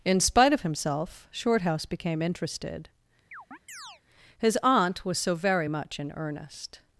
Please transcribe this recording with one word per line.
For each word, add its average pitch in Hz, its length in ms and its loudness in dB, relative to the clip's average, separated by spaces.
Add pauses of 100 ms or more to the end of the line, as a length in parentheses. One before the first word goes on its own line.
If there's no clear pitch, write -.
In 185 160 4
spite 254 320 6
of 302 100 2
himself 156 680 -4
Shorthouse 175 560 0
became 165 380 -4
interested. - 680 -6 (1500)
His 226 240 2
aunt 208 400 4
was 185 140 -2
so 180 180 0
very 175 320 0
much 151 320 -6
in 143 140 -8
earnest. - 680 -10 (200)